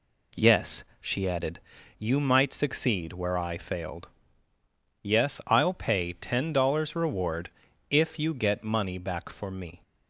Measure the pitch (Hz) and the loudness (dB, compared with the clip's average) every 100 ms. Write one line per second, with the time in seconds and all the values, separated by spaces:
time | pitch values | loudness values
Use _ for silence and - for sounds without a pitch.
0 | _ _ _ - 110 92 - - - _ | _ _ _ 4 6 6 2 -10 -12 _
1 | - - 95 87 85 87 _ - - _ | -6 -2 -2 -2 -4 -6 _ -20 -20 _
2 | 107 139 139 131 143 - 143 - 131 98 | 0 2 4 4 4 0 -2 0 0 0
3 | 80 90 90 90 87 85 - 90 80 78 | -4 -4 -2 0 -2 -6 -4 -4 -4 -8
4 | - _ _ _ _ _ _ _ _ _ | -14 _ _ _ _ _ _ _ _ _
5 | 101 107 139 - - 117 160 180 - 98 | 2 4 4 -4 2 4 4 -2 0 0
6 | 87 85 - 123 160 139 131 151 156 170 | 0 -6 -2 -2 0 2 2 0 -2 -2
7 | 165 101 87 82 82 _ _ _ _ 143 | -2 0 -2 -2 -6 _ _ _ _ 2
8 | 156 - 156 139 107 104 107 110 95 90 | 2 0 -4 0 0 0 0 0 -2 -4
9 | 90 87 - - 98 95 87 82 _ _ | -4 -4 -6 -10 -8 -6 -10 -12 _ _